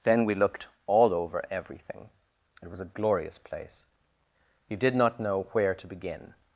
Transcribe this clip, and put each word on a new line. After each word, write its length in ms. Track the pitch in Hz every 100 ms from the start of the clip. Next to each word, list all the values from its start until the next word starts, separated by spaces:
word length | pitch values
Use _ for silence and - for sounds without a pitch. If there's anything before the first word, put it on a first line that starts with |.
Then 220 | 117 117
we 100 | 110
looked 320 | 98 101 - - _ -
all 260 | 104 117
over 300 | 85 85 85 -
everything. 580 | 95 - 67 - - 107 _ _ _ _ _
It 60 | 87
was 100 | 92
a 60 |
glorious 520 | 92 - 107 95 82 -
place. 480 | - 78 - - _ _ _ _ _ _ _ _ _
You 80 | 104
did 180 | 131
not 240 | 127 120 117
know 280 | 107 98 92
where 220 | 113 98
to 120 | 92 90
begin. 460 | 92 90 80 - - _